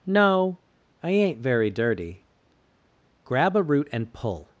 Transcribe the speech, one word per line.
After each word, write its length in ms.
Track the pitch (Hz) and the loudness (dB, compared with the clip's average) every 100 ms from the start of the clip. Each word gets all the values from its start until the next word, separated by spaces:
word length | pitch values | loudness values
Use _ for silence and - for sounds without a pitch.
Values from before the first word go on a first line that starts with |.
| 185 | 0
"No, 500 | 202 202 190 185 180 _ _ _ _ | 2 4 4 0 -4 _ _ _ _
I 80 | 165 | -2
ain't 300 | 202 196 117 | 0 0 -2
very 280 | 127 120 107 | -2 0 0
dirty." 540 | 101 117 95 85 90 _ _ _ _ _ _ _ _ _ _ | 0 -2 -2 -6 -14 _ _ _ _ _ _ _ _ _ _
"Grab 320 | - 127 175 | -4 0 2
a 60 | 202 | 0
root 260 | 165 143 147 | 2 0 0
and 200 | 117 113 | -6 -8
pull!" 380 | - 117 85 73 _ | -6 -6 -6 -12 _